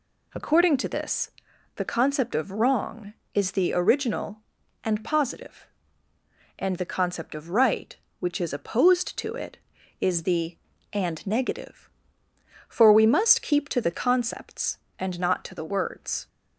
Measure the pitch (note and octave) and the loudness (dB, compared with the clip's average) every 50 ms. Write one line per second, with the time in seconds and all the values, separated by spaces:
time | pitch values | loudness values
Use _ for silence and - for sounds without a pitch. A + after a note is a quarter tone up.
0 | _ _ _ _ _ _ - - - - D4+ E4+ F4 F4 D4+ - - - - A#2 | _ _ _ _ _ _ -12 -10 -2 2 4 4 6 4 2 2 0 -4 -4 -4
1 | - - - - - - _ - _ _ _ _ _ _ _ - F#3+ - - A#3 | -4 -4 -6 -8 -8 -10 _ -20 _ _ _ _ _ _ _ -6 -6 -2 0 2
2 | B3+ C#4+ C#4+ - B3 - - - D3+ G3 F#3+ G#3+ A3 C4 C#4 G#3 C#3 - - - | 2 2 2 0 -2 0 -2 -4 -4 -4 -2 0 2 2 2 0 -2 -6 -8 -10
3 | - G3+ - _ _ _ _ G3+ F#3+ F#3+ - F#3+ F3+ E3 - F3+ F3+ F#3+ C4+ C#4 | -14 -14 -16 _ _ _ _ -2 -2 0 0 0 0 2 0 2 4 4 2 2
4 | - B3 F3+ D3+ C3 D3 G#3+ _ _ _ _ _ _ _ _ _ - A3+ G#3+ G#3+ | 0 -4 -2 -2 -4 -6 -8 _ _ _ _ _ _ _ _ _ -2 -2 -2 -2
5 | G#3+ - D4+ D4+ C#4 - - - - - - - - _ _ _ _ _ _ _ | -2 -2 0 0 0 0 -4 -10 -12 -14 -16 -20 -20 _ _ _ _ _ _ _
6 | _ _ _ _ _ _ _ _ _ _ _ - F#3+ G3 F#3 E3 F3+ - - - | _ _ _ _ _ _ _ _ _ _ _ -4 -2 -2 -2 -2 -4 -4 0 -2
7 | F#3 F3+ F3 - D#3+ - - D3+ D3+ E3 F3 A3 C4 A3+ - - - _ - _ | -2 -2 -2 -8 -10 -10 -10 -12 -8 -2 0 2 2 2 0 -2 -6 _ -20 _
8 | _ _ _ _ - F3+ - - F3+ D#3 - D3 _ - - A3+ D4+ F#4 F4+ F4 | _ _ _ _ -4 -4 -2 -2 -4 -4 -4 -8 _ -4 0 4 6 6 6 4
9 | - - - - - - - - F#2 - - _ _ _ _ _ _ _ _ _ | 0 -8 -8 -6 -6 -6 -6 -6 -8 -10 -12 _ _ _ _ _ _ _ _ _
10 | - F#3 F3+ E3 E3 F#3+ F3 E3+ E3 E3+ - _ _ _ _ _ _ _ - G#3 | -2 0 0 0 0 0 0 0 0 -4 -8 _ _ _ _ _ _ _ -4 -2
11 | F#3+ F3 E3 - - F#3+ G#3 B3+ C4 G#3 - - - - - - - _ _ _ | -2 -2 -4 -4 -4 -2 -2 0 0 -2 -4 -6 -8 -14 -16 -20 -20 _ _ _
12 | _ _ _ _ _ _ _ _ _ _ _ - - _ - - A3+ G#3+ G#3 A3 | _ _ _ _ _ _ _ _ _ _ _ -20 -20 _ 4 6 8 8 8 8
13 | A3 A3 B3+ E4+ A4+ A4+ - - - - D4 C#4+ C#4+ - - B3+ - - - - | 6 6 4 4 2 2 0 0 2 2 0 0 0 0 -4 0 0 -2 -4 0
14 | - B3 B3+ B3+ A3+ - - - - - _ - - - - _ _ _ _ - | 0 0 0 0 0 -4 -8 -10 -12 -16 _ -8 -8 -8 -8 _ _ _ _ -6
15 | F#3+ F#3+ F3 E3+ F3+ F3+ F#3 - - - F3+ E3+ D#3+ D#3 G3 G3 F3 - - - | -6 -4 -4 -2 -2 -2 -2 -4 -6 -12 -10 -8 -6 -2 -2 -2 -2 -2 -6 -10
16 | _ - - - - _ _ _ _ _ _ | _ -8 -8 -8 -10 _ _ _ _ _ _